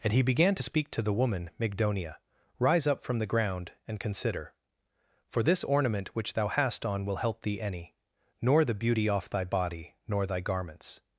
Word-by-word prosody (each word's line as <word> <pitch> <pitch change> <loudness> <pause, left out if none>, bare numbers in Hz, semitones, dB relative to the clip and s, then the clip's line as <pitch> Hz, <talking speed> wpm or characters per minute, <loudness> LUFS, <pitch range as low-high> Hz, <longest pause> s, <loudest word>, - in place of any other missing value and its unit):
And 110 -2 +1
he 130 - +6
began 160 +10 +4
to - - +1
speak 155 -1 +1
to 115 - -1
the 105 -1 0
woman 100 -8 0
Mygdonia:" 100 -6 -1 0.4
Rise 145 +5 +4
up 145 -2 +1
from 120 -2 -2
the 110 - 0
ground 95 -5 -1 0.2
and 110 -1 -6
consider. 105 -3 -1 0.7
For 115 - 0
this 175 +8 +4
ornament 125 -10 0
which 110 -2 -2
thou 105 -2 +1
hast 135 -1 +1
on 100 -1 -2
will 100 -1 -2
help 115 -1 -2
thee 105 +1 -3
any, 90 -5 -6 0.5
nor 145 +7 +6
the 115 - -1
beauty 110 0 +1
off 100 -1 -1
thy 95 -2 -1
body, 90 -3 -3
nor 100 -2 0
thy 95 -2 -2
garments. 90 -4 -4
105 Hz, 195 wpm, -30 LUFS, 95-120 Hz, 0.7 s, he